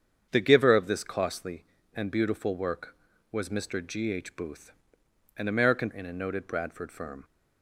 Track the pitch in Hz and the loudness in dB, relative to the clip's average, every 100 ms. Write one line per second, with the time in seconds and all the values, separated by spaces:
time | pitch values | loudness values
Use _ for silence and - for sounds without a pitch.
0 | _ _ _ 123 95 139 131 110 90 95 | _ _ _ 0 8 8 8 6 4 -4
1 | - - 90 - 92 85 _ _ _ - | -2 -2 -2 -4 -10 -12 _ _ _ -8
2 | 101 110 107 107 107 90 92 82 - _ | -4 0 0 0 -4 -2 -4 -4 -10 _
3 | _ _ _ 110 95 104 - 95 87 107 | _ _ _ -6 -4 -4 -4 -6 -6 -4
4 | 110 92 - - 85 73 - _ _ _ | -4 -4 -8 -10 -10 -10 -20 _ _ _
5 | _ _ _ - 104 107 123 123 113 98 | _ _ _ -6 -2 4 4 4 -2 -6
6 | 90 90 95 95 87 87 82 - 85 - | -10 -6 -4 -4 -4 -4 -4 -8 -12 -10
7 | 80 69 - _ _ _ | -12 -12 -18 _ _ _